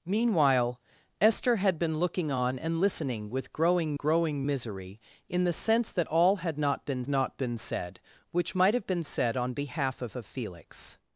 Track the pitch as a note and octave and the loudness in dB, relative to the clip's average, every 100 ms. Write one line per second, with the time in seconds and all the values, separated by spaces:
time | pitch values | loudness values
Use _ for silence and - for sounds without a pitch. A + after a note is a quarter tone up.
0 | E3+ G#3 A#3+ F#3 C#3+ C3 A#2+ B2 _ _ | -2 0 2 4 4 4 2 -4 _ _
1 | _ _ A3 A3 B3+ A3 G3 D#3+ E3 D#3 | _ _ 2 4 0 2 2 2 0 0
2 | F3 - D#3 C3+ B2 C3 E3 E3 G3 - | 0 0 0 2 0 0 -2 0 0 0
3 | C#3+ A2+ G#2 B2+ - - E3 F3+ D#3+ C#3+ | -2 -2 -2 -4 -6 0 2 2 0 -2
4 | D3+ E3 E3 D3 C#3 C#3 A#2+ F#2+ F#2 G#2 | 0 2 2 0 -2 -2 -4 -6 -8 -12
5 | - - _ F3 F3+ E3 - A3+ A3+ - | -20 -20 _ 0 0 0 0 0 2 -2
6 | D#3 E3 F3+ G3 E3 C#3+ D3 C#3 - B2+ | 0 4 4 2 -2 0 0 0 -2 -4
7 | B2+ C#3 C3+ - B2+ A#2+ - A2 F2+ F#2+ | 0 0 -2 -2 -4 -4 -4 -4 -4 -10
8 | _ - _ F3 E3+ F#3 F#3 A3+ G3 F3+ | _ -20 _ -4 -2 2 2 2 -2 -4
9 | E3 - A#2+ A#2+ B2+ B2+ C#3+ - C3+ - | -2 -2 0 0 -2 -4 -6 -2 -4 -4
10 | A#2+ B2+ A2 - G#2+ E2+ - - - - | -6 -6 -8 -6 -6 -8 -16 -18 -18 -20
11 | _ | _